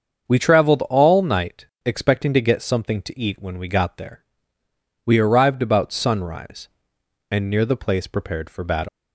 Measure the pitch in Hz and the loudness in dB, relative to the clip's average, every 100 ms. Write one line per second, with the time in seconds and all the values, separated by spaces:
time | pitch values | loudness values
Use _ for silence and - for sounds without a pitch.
0 | _ _ - 123 - 160 151 139 - 131 | _ _ 0 0 6 4 6 2 2 4
1 | 151 190 185 95 87 - - _ - - | 6 4 2 -2 -4 -10 -20 _ -6 -2
2 | - 131 147 135 117 113 - 123 110 107 | 0 0 0 0 2 -2 -2 -4 -2 -6
3 | - - 110 92 95 90 90 95 87 - | -8 -6 -6 -6 -10 -10 -4 -2 -2 -6
4 | - - _ _ _ _ _ _ _ _ | -16 -16 _ _ _ _ _ _ _ _
5 | - 117 107 120 135 131 117 107 90 - | 0 2 4 4 2 0 0 0 0 -4
6 | 123 104 87 82 - - - _ _ _ | -2 -2 -6 -10 -16 -20 -20 _ _ _
7 | _ _ _ 104 98 104 113 131 - 95 | _ _ _ -4 -2 -2 0 -2 -2 -4
8 | - - - 82 82 - 85 80 - _ | -4 -8 -6 -8 -8 -10 -4 -4 -4 _
9 | _ | _